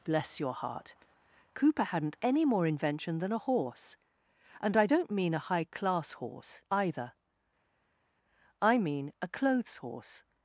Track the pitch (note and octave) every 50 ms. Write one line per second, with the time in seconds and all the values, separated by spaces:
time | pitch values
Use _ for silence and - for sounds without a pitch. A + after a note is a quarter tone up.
0 | _ E3 D#3 D#3 - - - - D3+ C3 B2 - - B2 A#2+ - - - - _
1 | - _ _ _ _ _ _ _ _ _ _ - C4+ D4+ D4+ - G#3+ - - E3
2 | D3+ D3+ - _ - B3 C4 D#4 D#4+ C#4+ A#3 F#3+ E3+ D#3+ D#3 D3 E3+ D3 D3 D#3
3 | - F3+ E3 E3 F3+ F#3+ A3+ A3+ - - C4 A3 C#3 B2 - - - - - _
4 | _ _ _ _ _ _ _ _ _ - - - - G#3+ G3 A3+ G#3+ G3 C#4+ E4+
5 | F4+ - G#3 G3 F#3 E3+ D#3+ D3+ - - F#3 E3+ D#3+ _ - - G3+ F#3+ F#3 E3+
6 | D3 - - - B2+ A2+ - - - - - - _ _ D4 D4 D4+ - D3+ -
7 | A#2+ B2 _ _ _ _ _ _ _ _ _ _ _ _ _ _ _ _ _ _
8 | _ _ _ _ _ _ _ _ _ _ _ _ G3 G#3+ A#3+ B3 G3 D3+ C#3+ C#3+
9 | C#3 D3 - _ - F3 - - C4+ C4+ C4 B3 - - - - - A#2+ - B2
10 | - - - - _ _ _ _